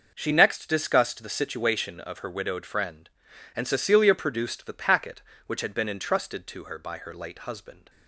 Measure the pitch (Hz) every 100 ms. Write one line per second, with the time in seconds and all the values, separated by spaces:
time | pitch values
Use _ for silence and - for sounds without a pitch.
0 | _ - 156 151 208 - - 156 - 131
1 | 120 - 110 - 143 117 113 110 - 85
2 | - 87 95 90 95 92 - 104 95 78
3 | 80 _ _ - - - 123 135 - 208
4 | 214 190 151 117 117 - - - - 185
5 | - - - - - 113 110 101 110 98
6 | - 190 - 98 87 95 82 80 85 85
7 | 85 82 85 - - 107 - 90 - _